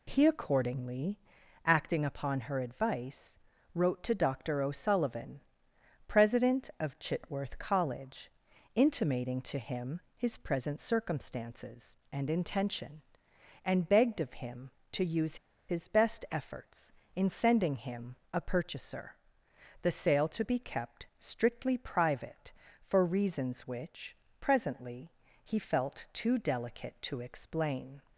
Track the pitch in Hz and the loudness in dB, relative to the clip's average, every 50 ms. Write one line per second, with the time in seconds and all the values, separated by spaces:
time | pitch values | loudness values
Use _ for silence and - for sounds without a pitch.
0 | _ - - 269 285 320 311 - - - 143 135 120 123 127 139 123 123 123 127 | _ 0 4 6 6 6 6 2 -2 2 2 2 2 0 -2 -4 -6 -4 -4 -2
1 | 139 190 208 _ _ _ - - - - - - _ 165 165 151 - - 175 156 | -2 -4 -4 _ _ _ -20 -20 -20 -20 -20 -2 _ 4 4 4 4 0 0 0
2 | 147 143 - - - 139 139 135 113 123 143 135 127 120 - _ 214 226 170 123 | 0 -2 -2 -4 -4 -2 -2 -2 -4 -2 -2 -2 -4 -4 -2 _ 0 0 0 -2
3 | 123 131 - - - - - _ - - _ _ _ _ - 170 175 180 - - | -6 -8 -10 -12 -14 -14 -16 _ -20 -20 _ _ _ _ -2 2 2 2 2 -2
4 | - - 226 190 170 139 131 - - - 151 143 135 139 143 - - 214 202 185 | -2 -4 0 2 2 0 0 -2 -4 -2 0 0 0 -2 -2 -2 0 2 2 2
5 | 156 127 123 123 123 120 131 143 _ _ _ _ _ _ _ _ _ _ _ _ | 2 0 -2 -6 -10 -10 -14 -16 _ _ _ _ _ _ _ _ _ _ _ _
6 | - - - 214 214 214 233 240 240 254 254 269 - - - _ 160 143 - _ | -16 2 6 6 6 6 6 4 4 4 2 0 -2 -8 -6 _ -6 -6 -6 _
7 | - - 151 - - - 143 139 139 - - - - - 202 185 175 143 127 135 | -4 -4 -4 -4 -4 -6 -6 -6 -6 -6 -8 -10 -2 0 0 2 2 0 -2 -6
8 | 135 131 - - - - _ _ _ _ _ - _ _ _ 214 269 302 - - | -10 -14 -16 -18 -20 -20 _ _ _ _ _ -20 _ _ _ 4 4 4 4 2
9 | - 151 131 123 127 127 127 131 - - - 135 117 - 131 123 123 127 151 180 | 0 2 2 0 0 -2 -4 -4 -4 -4 -6 -6 -4 -4 -6 -4 -4 -6 -6 -8
10 | _ _ _ _ - 233 - - - - 147 135 - 147 143 - - - 233 226 | _ _ _ _ -4 -4 -4 -6 -4 -2 -2 -2 0 -4 -6 -6 -2 -2 -2 0
11 | - - 165 135 - - - 123 113 117 - - - 110 117 120 - - - _ | 0 -2 -4 -4 -4 -6 -8 -8 -8 -8 -10 -12 -14 -14 -14 -16 -18 -20 -20 _
12 | _ _ - 139 139 135 160 175 175 - - 196 196 202 - - - - 147 156 | _ _ -6 -4 -2 0 0 0 -2 0 0 0 0 0 -2 -6 -10 -12 -14 -18
13 | _ _ - _ _ _ _ _ - - - - - 185 185 185 170 - 202 214 | _ _ -20 _ _ _ _ _ -20 -20 -20 -8 -2 2 2 2 4 6 6 6
14 | 254 240 214 - 147 - - - 135 120 123 123 131 135 _ _ _ _ - - | 6 4 2 -2 -4 -4 -4 -8 -8 -8 -8 -10 -14 -14 _ _ _ _ -2 -2
15 | 185 170 160 165 156 156 - - _ _ _ _ _ - 180 165 - - - 214 | -2 0 2 0 0 0 -2 -10 _ _ _ _ _ -4 -4 -4 -4 2 4 4
16 | 226 220 - - - - - 147 - - - - - _ - - - - _ - | 4 4 0 -6 -8 -6 -6 -6 -6 -6 -14 -14 -14 _ -20 -20 -20 -20 _ -20
17 | _ _ _ 185 190 190 - - - 233 240 226 190 156 139 123 - 131 120 120 | _ _ _ 0 0 0 0 2 4 4 6 6 4 2 0 -2 -6 -8 -8 -8
18 | 120 123 127 _ _ _ - - - - - 180 165 - - 131 - - - 127 | -10 -12 -14 _ _ _ -6 -4 -2 2 0 0 0 0 -8 -10 -10 -10 -10 -12
19 | - - - _ _ _ _ _ _ _ _ _ - - - - - 180 175 - | -12 -14 -20 _ _ _ _ _ _ _ _ _ -20 -20 -20 -2 0 0 0 2
20 | - 170 147 143 151 160 - - 214 - 247 240 _ - - 123 117 - _ _ | 4 4 4 4 4 0 0 -4 -2 0 -2 -2 _ -4 -4 -4 -4 -4 _ _
21 | - - _ _ - - - - - 233 233 - - 262 254 247 _ - - 185 | -20 -20 _ _ -12 -12 -2 2 2 2 2 2 -2 -2 -2 -2 _ -2 2 4
22 | 170 160 143 120 120 120 - _ _ - - - - - - _ - - - 190 | 4 4 2 0 -4 -12 -14 _ _ -20 -20 -20 -20 -20 -20 _ -4 2 4 4
23 | 180 170 175 196 202 190 170 - 131 127 123 - - - 123 120 143 - - - | 4 4 2 2 2 2 0 0 -2 -2 -4 -6 -8 -8 -6 -6 -8 -10 -12 -14
24 | - - - _ _ _ _ _ - - 277 247 - 147 120 - 127 123 120 123 | -16 -16 -16 _ _ _ _ _ 2 4 4 4 4 -2 -6 -6 -10 -10 -10 -10
25 | 160 165 _ _ _ _ _ _ _ - 220 214 - - - 135 127 143 - - | -14 -18 _ _ _ _ _ _ _ -2 -2 -2 0 2 0 2 2 0 -6 -10
26 | - - _ - - 226 254 233 - 156 131 123 120 120 - - - 120 - _ | -18 -10 _ -2 0 2 0 2 2 0 0 0 -2 -6 -8 -10 -12 -12 -10 _
27 | - - 143 123 120 123 - - - _ - 160 160 151 135 127 131 131 135 143 | -8 -6 -6 -6 -6 -8 -10 -14 -12 _ -2 0 0 0 0 -2 -6 -10 -16 -18
28 | _ _ _ | _ _ _